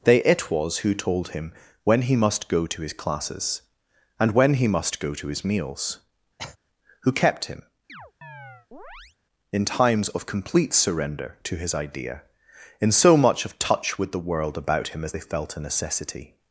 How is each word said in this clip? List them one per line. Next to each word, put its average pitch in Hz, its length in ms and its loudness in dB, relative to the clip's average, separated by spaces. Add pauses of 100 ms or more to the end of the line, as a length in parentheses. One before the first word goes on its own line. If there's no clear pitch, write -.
They 120 200 6
it - 260 2
was 80 300 -2
who 101 160 0
told 90 340 -2
him 80 240 -8 (300)
when 117 200 4
he 131 120 2
must 107 340 0
go 85 160 2
to - 160 -8
his 73 120 -8
classes - 680 -6 (580)
and 110 140 4
when 135 220 6
he 127 120 2
must 87 320 -2
go 73 160 -4
to 71 120 -10
his 73 160 -6
meals, 90 560 -4 (1040)
who 131 80 4
kept - 340 0
him, - 160 -12 (1900)
in 101 140 -2
times 113 440 2
of - 160 -6
complete 131 480 0
surrender 73 680 -2
to - 120 -4
his 82 180 -4
idea, 71 480 -6 (580)
in 107 100 4
so 165 280 8
much 123 260 4
of - 140 -10
touch - 400 0
with 92 160 -2
the 87 120 -4
world 78 300 -2
about 76 340 -2
him 80 140 -8
as 78 80 -6
they 78 100 -8
felt - 360 -6
a 80 40 -8
necessity. - 760 -6 (140)